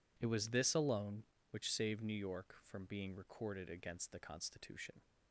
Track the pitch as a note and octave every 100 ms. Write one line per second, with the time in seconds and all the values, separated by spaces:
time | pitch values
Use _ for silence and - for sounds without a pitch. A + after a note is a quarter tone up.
0 | _ _ A#2 A2+ A2 B2 B2+ E3 D3 G#2+
1 | G2+ G#2 - _ _ G#2+ - - A2 G#2+
2 | A2 G#2+ G2 F#2 - - - G2+ F#2 G2+
3 | F#2+ F#2+ F2+ - A2 F#2+ F2+ F2 F2+ F2
4 | - - - D#2 - - - - - -
5 | _ _ _